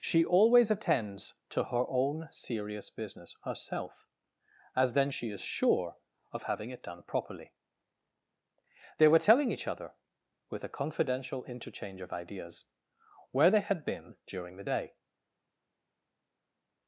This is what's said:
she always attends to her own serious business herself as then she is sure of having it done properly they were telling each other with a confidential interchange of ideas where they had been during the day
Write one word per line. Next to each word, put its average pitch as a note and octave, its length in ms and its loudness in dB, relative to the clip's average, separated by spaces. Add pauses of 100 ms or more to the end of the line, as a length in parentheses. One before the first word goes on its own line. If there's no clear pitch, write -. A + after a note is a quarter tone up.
she E3 220 4
always A3 460 6
attends A2+ 640 0 (140)
to B2 160 0
her B2 220 0
own C#3+ 440 -2
serious G#2 580 -6
business - 540 -8
herself - 640 -8 (680)
as B2+ 180 4
then C#3 180 2
she A#2+ 200 -4
is G2+ 120 -6
sure G2+ 560 0 (340)
of - 120 -6
having G#2+ 260 -4
it B2+ 140 -10
done F2 180 -10
properly F#2+ 500 -6 (1400)
they D#3 120 8
were D#3+ 120 8
telling B3+ 320 4
each - 160 -4
other E2+ 260 -6 (540)
with - 160 -4
a - 80 -8
confidential C3+ 720 -2
interchange G#2+ 560 -8
of F2+ 140 -8
ideas F2 500 -8 (680)
where D3+ 180 6
they G#3 100 4
had F3 240 -2
been F2+ 320 -6 (100)
during F2+ 300 -6
the G2 80 -10
day G#2+ 320 -2 (1900)